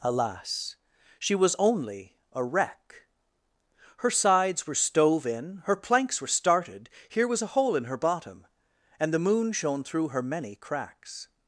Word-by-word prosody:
Alas! 120 -6 -3 0.4
she 200 - +1
was 185 -2 +4
only 105 - -1 0.2
a 130 - -3
wreck. 125 - -3 0.9
Her 245 0 0
sides 190 -8 +4
were 150 - -6
stove 155 0 +4
in, 150 +11 -7
her 200 - +2
planks 250 +5 +1
were - - -9
started, 170 - +1 0.2
here 230 +2 +1
was 235 -1 0
a 220 - -4
hole 270 +3 +1
in 120 - -1
her 130 +2 -6
bottom, 160 - -3 0.5
and 155 +1 -1
the 160 - +3
moon 220 +5 +1
shone 140 -8 -2
through 160 +3 -3
her 130 -2 -3
many 130 -5 -7
cracks. 100 - -9
165 Hz, 155 wpm, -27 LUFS, 125-200 Hz, 0.9 s, was